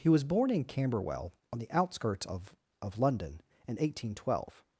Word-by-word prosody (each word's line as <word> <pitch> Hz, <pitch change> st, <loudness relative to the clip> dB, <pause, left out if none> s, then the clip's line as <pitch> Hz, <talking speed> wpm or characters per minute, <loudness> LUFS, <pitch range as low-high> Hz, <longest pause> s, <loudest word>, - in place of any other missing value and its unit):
He 165 Hz, -, +5 dB
was 155 Hz, -3 st, +8 dB
born 215 Hz, -, +4 dB
in 195 Hz, -, +3 dB
Camberwell, 120 Hz, -9 st, -1 dB, 0.2 s
on 120 Hz, -, -5 dB
the 115 Hz, -, -8 dB
outskirts 115 Hz, -, +1 dB
of 95 Hz, +2 st, -9 dB, 0.3 s
of 100 Hz, +2 st, -7 dB
London, 95 Hz, -, +2 dB, 0.3 s
in 120 Hz, +1 st, -5 dB
eighteen 145 Hz, -8 st, -1 dB
twelve. -, -, -3 dB
120 Hz, 175 wpm, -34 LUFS, 100-155 Hz, 0.3 s, was